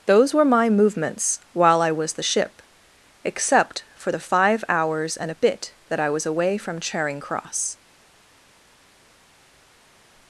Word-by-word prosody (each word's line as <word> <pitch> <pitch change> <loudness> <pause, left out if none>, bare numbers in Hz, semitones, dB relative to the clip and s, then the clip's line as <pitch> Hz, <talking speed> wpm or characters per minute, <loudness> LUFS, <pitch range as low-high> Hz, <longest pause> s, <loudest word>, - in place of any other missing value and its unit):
"Those 230 +9 +6
were 305 0 +5
my 235 -4 +4
movements 210 -2 +1
while 170 -1 +5
I 165 -1 +2
was 155 0 -3
the - - -9
ship, - - -1 0.6
except - - +1
for 180 - -5
the 170 -2 -5
five 195 +5 +2
hours 160 -1 -1
and 170 -1 -7
a 160 - -9
bit - - -1 0.2
that 165 -1 -3
I 150 -1 0
was 155 +2 -3
away 175 +5 -1
from 180 -6 -9
Charing 150 -4 -4
Cross. - - -5
170 Hz, 140 wpm, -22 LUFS, 160-205 Hz, 0.6 s, Those